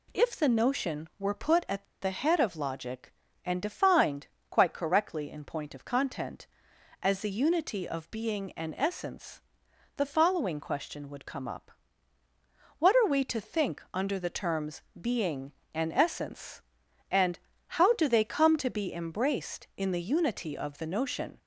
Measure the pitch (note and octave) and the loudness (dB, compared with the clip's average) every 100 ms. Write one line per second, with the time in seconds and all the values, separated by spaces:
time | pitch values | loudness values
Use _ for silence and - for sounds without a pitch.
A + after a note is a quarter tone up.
0 | _ - A#4+ - C#4+ A3+ A#3+ C4+ F3+ D3 | _ 2 2 4 2 4 2 2 -4 -4
1 | D#3+ _ G3 G#3 - E4+ - G3 _ _ | -8 _ -4 -2 2 2 2 -6 _ _
2 | F#3+ F#3 D4 F4 G#3+ E3 C#3+ C3+ B2 B2+ | -4 0 2 2 2 0 -4 -4 -6 -8
3 | - _ _ _ - F3+ G#3 - F#4+ E4+ | -10 _ _ _ -4 -4 -4 2 4 6
4 | F3 C#3+ - _ _ - F#3 - D#3+ F#3 | 4 0 -10 _ _ 4 4 2 2 2
5 | - D#3 D3 D3 D3 D#3+ D3+ C3+ - A#3+ | 0 -8 -6 -10 -8 -8 -8 -12 -4 -2
6 | C4+ - C#3 C#3 - _ _ _ _ - | -2 -4 -8 -8 -18 _ _ _ _ -4
7 | G3 G3 G#3 G3 D4 F4 - G3+ F3 E3 | -2 0 -2 0 2 2 -2 -6 -4 -6
8 | - A3 A3+ G#3 G3 - D#3+ - D#4+ - | -6 -6 -4 -4 -6 -6 -8 -2 -2 -2
9 | C#3 B2 - - _ _ _ _ _ - | -10 -10 -16 -20 _ _ _ _ _ -4
10 | C#4 D#4+ E4+ F#4 G#3+ D3 - C#3+ - D3+ | -2 2 2 2 -2 -4 -4 -6 -4 -10
11 | C#3 C#3+ - C#3+ B2+ F#2 _ _ _ _ | -10 -12 -10 -8 -6 -8 _ _ _ _
12 | _ _ _ _ _ _ - _ F4 B4 | _ _ _ _ _ _ -20 _ 4 6
13 | G#4 C#4 C4 A3 - E4 B3+ D3+ - F#3 | 4 2 0 -4 -4 -2 -2 -2 -8 -4
14 | G3 G3 F3 - F3+ D#3+ D3+ - _ E3+ | -2 -2 -4 -4 -2 -2 -4 -8 _ -8
15 | A3 B3 F#3+ C#3 C3+ _ _ D#3+ E3 - | -2 0 0 -2 -8 _ _ -4 0 2
16 | D#4 - D#3 - - - _ _ _ _ | 2 2 -8 -8 -16 -18 _ _ _ _
17 | _ F#3+ F3+ F3 _ _ _ - F#4+ A#4+ | _ 2 2 0 _ _ _ 2 4 4
18 | D4 A3+ A3 - D#4+ D#4+ B3+ G#3 G3 E3+ | 4 4 2 4 4 6 0 -2 -4 -4
19 | E3 F3+ C4+ A3+ - - - - G3 F3+ | -6 -2 0 0 -6 -14 -16 -4 0 0
20 | F3 D#4 D#4+ - D#3+ C#3+ D3 C#3+ D#3+ G3 | 0 0 0 -2 -8 -4 -6 -4 -4 -2
21 | C4 - A#2+ - | -2 -4 -6 -8